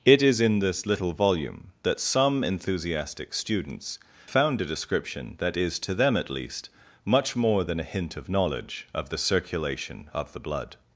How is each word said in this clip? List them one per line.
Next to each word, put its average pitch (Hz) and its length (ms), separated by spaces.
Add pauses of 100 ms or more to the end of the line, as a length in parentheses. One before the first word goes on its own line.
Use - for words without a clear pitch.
It 139 200
is 127 180
in 107 180
this 95 280
little 98 260
volume 78 600 (100)
that - 160
some 135 440
enthusiastic 85 920
students - 640 (260)
found 135 340
a 95 60
description 73 720
that 87 180
is 87 260
to - 120
them 120 240
at 80 140
least 64 400 (340)
much 127 320
more 110 260
than 82 160
a 78 120
hint 87 260
of 73 100
knowledge 87 680
of 76 160
the - 80
circulation 76 960
of 73 180
the - 80
blood. 69 360 (180)